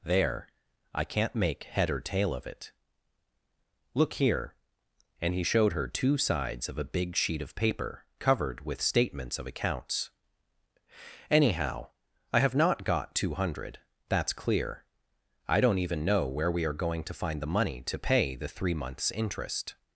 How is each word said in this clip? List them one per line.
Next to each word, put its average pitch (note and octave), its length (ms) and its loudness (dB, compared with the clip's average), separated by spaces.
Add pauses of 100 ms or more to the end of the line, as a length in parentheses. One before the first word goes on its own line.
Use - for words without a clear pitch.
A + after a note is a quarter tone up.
There, D#2+ 440 2 (480)
I - 80 0
can't - 320 -2
make F2 300 0
head - 260 0
or C2+ 100 -2
tail F#2+ 320 0
of B1+ 140 -6
it. - 240 -12 (1200)
Look D3 200 2
here," D#2 420 0 (640)
and F2 160 0
he F#2 80 0
showed G#2+ 300 4
her D2 140 -2
two C3+ 300 0
sides B1+ 500 -2
of C#2 120 -6
a D2 60 -2
big F2+ 300 -4
sheet D#2 260 0
of C#2+ 120 -8
paper - 520 -2 (120)
covered D#2 480 0
with C#2+ 160 -4
statements C#2 560 0
of C2+ 80 -8
accounts. - 640 -4 (1200)
"Anyhow, D#2+ 600 2 (440)
I A#2+ 60 6
have B2+ 160 2
not D#3+ 280 2
got - 320 0
two E2 200 0
hundred, D2 440 -4 (300)
that's F2 240 0
clear. C#2+ 520 -2 (640)
I F#2 140 4
don't G#2+ 180 4
even E2 260 0
know F2+ 220 4
where D2 240 0
we E2+ 140 0
are D2+ 80 0
going E2 300 -2
to - 100 -8
find D#2 280 -2
the D2 60 -2
money D#2+ 360 0
to - 160 -4
pay F2 360 0
the C#2 120 -6
three F2+ 260 0
months' C2+ 380 -4
interest. - 640 -6 (200)